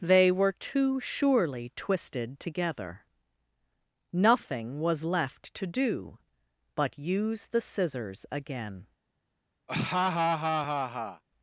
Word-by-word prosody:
They 185 +1 +8
were 195 +1 +4
too 270 +6 0
surely 175 - +2
twisted 135 - -3
together. 155 - -4 1.1
Nothing 150 - +3
was 165 -1 0
left 165 -5 -2
to 195 - -4
do, 180 - -1 0.6
but - - -1
use 200 +8 -1
the 235 - +1
scissors 130 - -3
again. 120 - -7
170 Hz, 85 wpm, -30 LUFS, 130-195 Hz, 1.1 s, They